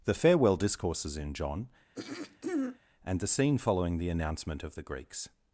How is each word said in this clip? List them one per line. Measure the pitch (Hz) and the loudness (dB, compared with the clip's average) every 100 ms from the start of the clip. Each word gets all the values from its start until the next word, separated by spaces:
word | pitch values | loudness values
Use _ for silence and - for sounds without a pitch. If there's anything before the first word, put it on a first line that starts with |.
THE | - | 0
FAREWELL | 101 165 175 113 92 | 4 6 8 6 6
DISCOURSES | 101 - 92 78 78 | 2 0 -2 -2 -6
IN | 73 73 | -6 -6
JOHN, | 71 71 78 127 _ _ - - 277 302 - 320 330 254 254 _ _ | -4 -4 -4 -8 _ _ -14 -12 -12 -12 -10 -4 -2 -4 -8 _ _
AND | - 92 | -4 -2
THE | 101 | 0
SCENE | - 139 135 | 2 2 2
FOLLOWING | - 92 87 85 | 2 2 2 0
THE | 87 | 0
ANNOUNCEMENT | 82 78 80 - 76 | 0 -2 -4 -6 -6
OF | 78 | -8
THE | - | -12
GREEKS. | 76 67 - - - _ _ | -10 -10 -10 -14 -14 _ _